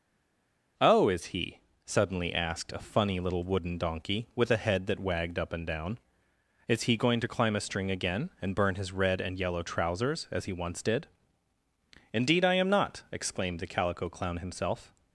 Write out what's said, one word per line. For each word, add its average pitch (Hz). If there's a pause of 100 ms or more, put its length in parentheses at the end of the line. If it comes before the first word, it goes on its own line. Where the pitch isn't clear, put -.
(800)
"Oh, 175
is 90
he?" - (260)
suddenly 90
asked 82
a -
funny 101
little 87
Wooden 87
Donkey 85
with 120
a 113
head 98
that 101
wagged 87
up 85
and 85
down. 82 (720)
"Is 117
he 117
going 120
to 110
climb 110
a 101
string 95
again 95 (140)
and 95
burn 98
his 95
red 95
and 92
yellow 90
trousers 98
as -
he 101
once 85
did?" 120 (1040)
"Indeed 156
I 185
am 185
not!" 196
exclaimed 90
the 90
Calico 87
Clown 87
himself. 90 (220)